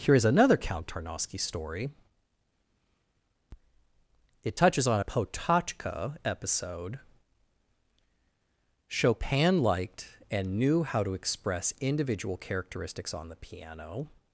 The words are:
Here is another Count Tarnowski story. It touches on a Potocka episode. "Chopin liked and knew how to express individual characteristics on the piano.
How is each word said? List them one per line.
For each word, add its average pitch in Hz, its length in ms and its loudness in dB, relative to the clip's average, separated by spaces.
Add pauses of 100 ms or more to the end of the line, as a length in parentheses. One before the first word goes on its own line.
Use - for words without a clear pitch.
Here 143 140 6
is 110 100 6
another 208 320 8
Count 82 300 -4
Tarnowski 82 520 -8
story. 85 520 -6 (2500)
It - 160 -4
touches 160 320 6
on 110 140 4
a 101 40 2
Potocka 120 1200 -2
episode. 90 760 -4 (1900)
"Chopin 143 760 2
liked 92 560 -2 (100)
and 98 300 -2
knew 151 240 4
how 113 220 -2
to 95 100 -2
express - 640 -4
individual 131 580 -2
characteristics - 760 -8
on 82 140 -10
the 82 80 -14
piano. 82 760 -12 (240)